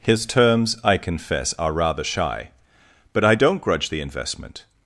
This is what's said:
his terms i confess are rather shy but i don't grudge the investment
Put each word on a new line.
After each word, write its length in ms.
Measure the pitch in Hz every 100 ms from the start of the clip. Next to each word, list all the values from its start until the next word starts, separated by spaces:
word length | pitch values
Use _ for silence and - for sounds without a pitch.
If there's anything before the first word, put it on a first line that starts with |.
his 240 | - 113
terms 520 | - 131 120 117 113 -
i 140 | 107 95
confess 560 | - 82 - 76 62 -
are 120 | 80
rather 320 | 78 82 76
shy 460 | 76 - 78 53 - _ _ _ _ _ _
but 100 | 110
i 120 | 107
don't 260 | 110 - 190
grudge 280 | - 80 -
the 120 | 78
investment 640 | 71 65 62 - - - _ _